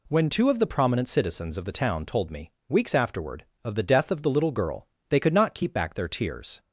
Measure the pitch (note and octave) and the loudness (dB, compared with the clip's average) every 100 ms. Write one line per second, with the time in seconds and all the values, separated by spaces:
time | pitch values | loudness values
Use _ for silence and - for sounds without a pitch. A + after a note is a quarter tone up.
0 | - D#3 D#3 - C4 A#3+ A#3 - B2+ B2 | 0 2 2 4 2 2 0 2 2 2
1 | B2 D3 G2 - E2 D#2+ F2+ - B2+ D#2+ | 2 0 0 -4 -4 -6 -6 -2 -2 -2
2 | D#2 A#2 F2+ D2+ - _ _ E3 A#3+ C#3+ | -2 -2 -4 -8 -14 _ _ 0 2 0
3 | A#2+ - D2+ B1 _ _ A#2+ G#2+ F#2 C3 | 0 -4 -8 -10 _ _ -6 -4 4 4
4 | - E3 D3+ C#3 D#3+ A2+ E2 A1+ _ _ | 4 -2 0 0 0 -2 -4 -6 _ _
5 | _ C#3+ E3 F3+ A3 - E3 - E2 - | _ 2 4 2 2 0 -4 -2 -4 -4
6 | F2 - F#2+ A#1 - - _ | -6 -2 -4 -4 -10 -12 _